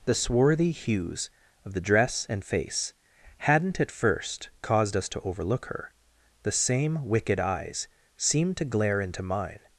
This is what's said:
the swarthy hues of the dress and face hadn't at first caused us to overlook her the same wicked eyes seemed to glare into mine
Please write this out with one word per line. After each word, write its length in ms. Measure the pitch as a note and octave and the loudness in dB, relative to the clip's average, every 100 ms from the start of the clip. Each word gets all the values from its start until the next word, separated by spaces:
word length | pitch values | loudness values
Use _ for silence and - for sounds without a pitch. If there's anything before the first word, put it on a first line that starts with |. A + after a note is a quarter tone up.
the 100 | - | 0
swarthy 560 | A#2 - B2 C#3 D#3+ E3+ | 0 2 4 6 4 2
hues 580 | D#3+ - G#2 E2 D#2+ - _ _ _ | 0 -2 0 -2 -6 -10 _ _ _
of 80 | G2+ | -8
the 80 | G2 | -6
dress 440 | F2 G#2 B2 - - | 4 4 4 -2 -4
and 140 | G#2 | -6
face 500 | - F#2 - - - _ _ _ - - | -2 -2 -2 -6 -6 _ _ _ -20 -4
hadn't 400 | - D#3 F#3+ - | 2 4 2 -2
at 100 | D#3 | -4
first 600 | - A2+ - - - - _ | 2 2 2 -4 -10 -14 _
caused 340 | - A2 G#2 | 0 2 2
us 140 | G2 - | -2 -4
to 120 | - | -6
overlook 440 | G2 F2 F2 B2+ - | -6 -4 -2 -2 -4
her 260 | - - _ _ _ _ _ | -10 -10 _ _ _ _ _
the 100 | G#2 | -4
same 540 | - - B2+ D3+ D#3+ B2 | 0 0 0 0 -2 0
wicked 340 | A2 - G2 | 0 2 0
eyes 480 | F#2 F2+ E2+ - - _ _ _ | 0 -2 -6 -10 -12 _ _ _
seemed 400 | - D3 F3 F#3 | 0 2 0 -2
to 60 | |
glare 360 | C#3+ A2 G#2+ G2+ | -2 2 2 2
into 220 | F#2+ F2+ | -2 -6
mine 380 | F#2 G2 F2+ D2+ _ | -4 -4 -4 -10 _